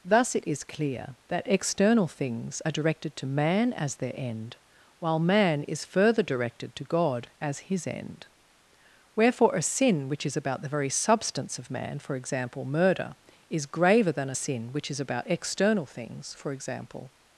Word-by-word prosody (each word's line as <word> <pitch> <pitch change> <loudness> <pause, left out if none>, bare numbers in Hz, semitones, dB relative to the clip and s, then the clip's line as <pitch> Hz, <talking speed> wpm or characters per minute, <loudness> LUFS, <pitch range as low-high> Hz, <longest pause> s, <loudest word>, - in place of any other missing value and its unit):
Thus 225 +6 +4
it 220 - -2
is 150 -3 -3
clear 140 -3 -6
that 175 -1 -2
external 200 +1 +4
things 125 -5 -6
are 160 - -1
directed 155 0 -2
to 140 - -7
man 165 - +2
as 150 - -4
their 130 - -5
end, 120 -3 -8 0.4
while 160 -2 +1
man 170 -3 +4
is 155 - -5
further 220 +4 +4
directed 120 - -4
to 145 - -8
God 145 -6 0
as 145 +2 -6
his 190 -4 -2
end. - - -9 0.9
Wherefore 235 +1 +5
a 180 - 0
sin 175 - +3
which 150 +1 -4
is 150 -2 -3
about 135 -4 -3
the 155 - -6
very 140 -1 -2
substance 220 - +1
of 130 0 -14
man, - - -6
for 145 - -7
example, 130 0 -5
murder, 170 +7 +1 0.3
is 160 -4 -2
graver 180 +5 +5
than 140 -2 -4
a 130 - -3
sin 125 -3 -4
which 150 +2 -4
is 145 -1 -5
about 120 +1 -4
external 195 +1 +1
things, 70 - -12
for 150 - -8
example,. 95 - -10
150 Hz, 175 wpm, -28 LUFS, 135-185 Hz, 0.9 s, Wherefore